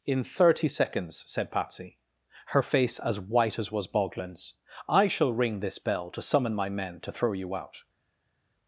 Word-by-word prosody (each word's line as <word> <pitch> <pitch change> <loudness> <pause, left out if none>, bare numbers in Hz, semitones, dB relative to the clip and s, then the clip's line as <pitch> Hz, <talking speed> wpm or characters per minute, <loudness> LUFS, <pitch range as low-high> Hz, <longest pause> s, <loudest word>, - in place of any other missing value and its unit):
"In 130 -2 0
thirty 170 +1 +4
seconds," 90 - -1
said - - -1
Patsy, - - -5 0.5
her - - +3
face 130 -3 +3
as 115 -3 -2
white 110 +3 +1
as 105 -2 -3
was 105 -3 -2
Boglin's, 90 -3 -2 0.3
"I 200 - +7
shall 165 -9 +2
ring 115 -3 0
this 100 -1 -3
bell 90 0 -3
to - - -8
summon 125 -6 +2
my 100 -1 -2
men 95 -4 -6
to - - -7
throw 120 -4 0
you 95 0 -6
out." 95 - -9
105 Hz, 175 wpm, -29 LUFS, 95-125 Hz, 0.5 s, I